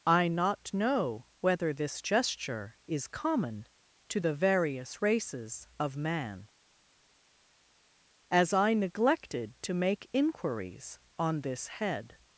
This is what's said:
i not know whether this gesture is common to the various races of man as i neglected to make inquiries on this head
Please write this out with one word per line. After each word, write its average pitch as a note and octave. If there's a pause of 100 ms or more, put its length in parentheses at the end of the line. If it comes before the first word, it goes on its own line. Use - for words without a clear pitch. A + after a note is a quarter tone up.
i E3+
not F3
know G3 (140)
whether F3
this D3
gesture B2 (100)
is D3
common C#3 (420)
to G#3+
the E3
various D#3
races G#3 (100)
of C#3+
man C3 (1800)
as F3+
i G3+
neglected G3+
to F#3
make F3+
inquiries B2+ (180)
on D#3+
this C3
head B2 (200)